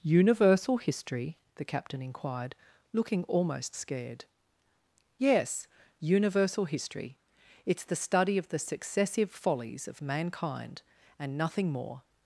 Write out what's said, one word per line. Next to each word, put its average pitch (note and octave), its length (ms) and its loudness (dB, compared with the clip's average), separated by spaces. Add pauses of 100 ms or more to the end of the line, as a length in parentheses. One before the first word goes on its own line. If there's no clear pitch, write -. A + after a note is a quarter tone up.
"Universal F#3+ 720 6
history?" C3+ 600 -4 (200)
the D3 80 -8
captain C3+ 360 -6
inquired, C3 540 -6 (360)
looking A3 340 0
almost D#3+ 500 0
scared. A#2+ 500 -8 (960)
"Yes, B3+ 480 2 (320)
universal G3 680 2
history! - 540 -8 (480)
It's - 160 0
the - 120 -2
study F#3+ 440 2
of E3+ 80 -6
the D#3+ 100 -4
successive - 720 -2
follies B2 580 -4
of B2 140 -12
mankind C#3+ 800 -4 (380)
and C#3 180 -6
nothing D#3+ 340 0
more. B2+ 300 -8 (240)